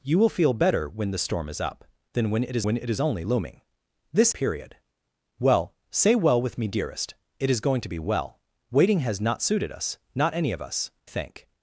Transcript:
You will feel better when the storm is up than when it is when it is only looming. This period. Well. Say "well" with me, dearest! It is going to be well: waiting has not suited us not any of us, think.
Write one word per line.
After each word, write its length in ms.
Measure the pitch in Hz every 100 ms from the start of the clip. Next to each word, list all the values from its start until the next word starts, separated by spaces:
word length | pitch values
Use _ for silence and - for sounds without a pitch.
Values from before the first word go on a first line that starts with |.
You 140 | 135 170
will 120 | 220
feel 240 | - 151
better 360 | 113 175 98 76
when 220 | 101 101
the 60 | 95
storm 300 | - 87 76
is 120 | 76
up 240 | 85 - - _ _
than 180 | 123 110
when 120 | 110
it 120 | 123
is 100 | 120
when 120 | 104 117
it 120 | 117
is 100 | 107
only 240 | 151 98
looming. 380 | 87 120 73 - _ _ _ _ _
This 220 | 175 226
period. 480 | - 127 76 - - _ _ _ _ _ _
Well. 360 | 127 104 82 _ _
Say 240 | - 202
"well" 260 | 240 160 123
with 180 | 123 -
me, 100 | 107
dearest! 460 | 104 73 - - - _ _
It 100 | 135
is 120 | 120
going 200 | 143 131
to 80 | 107
be 100 | 85
well: 400 | 78 98 69 _ _ _ _
waiting 280 | 123 202 196
has 220 | 123 98
not 200 | 110 117
suited 320 | - 202 85
us 240 | 67 - - _
not 200 | 127 151
any 180 | 170 151
of 80 | 80
us, 300 | 64 - - _ -
think. 420 | 98 76 - _ _